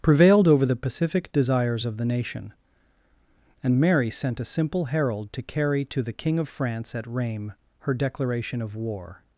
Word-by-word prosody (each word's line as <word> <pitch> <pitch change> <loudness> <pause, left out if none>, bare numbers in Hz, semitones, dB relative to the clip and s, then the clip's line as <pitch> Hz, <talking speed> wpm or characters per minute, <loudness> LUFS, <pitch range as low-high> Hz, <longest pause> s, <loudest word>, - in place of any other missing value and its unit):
prevailed 175 +5 +8
over 145 -3 +7
the 130 -1 +1
pacific 165 +8 -2
desires 125 -4 +1
of 115 -3 -5
the 120 - -3
nation; 120 0 -4 1.1
and 125 -1 +3
Mary 150 -7 +4
sent 125 +2 -3
a 125 - -4
simple 165 +6 -1
herald 120 -8 -2
to 130 - -8
carry 145 -2 -1
to 135 0 -3
the 115 -2 -7
King 160 +5 -1
of 155 -4 -3
France 120 -5 -5
at 115 -1 -6
Rheims 115 -3 -5 0.3
her 140 -4 -1
declaration 125 -2 -3
of 110 -1 -8
war. 105 -6 -8
130 Hz, 175 wpm, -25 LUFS, 115-150 Hz, 1.1 s, prevailed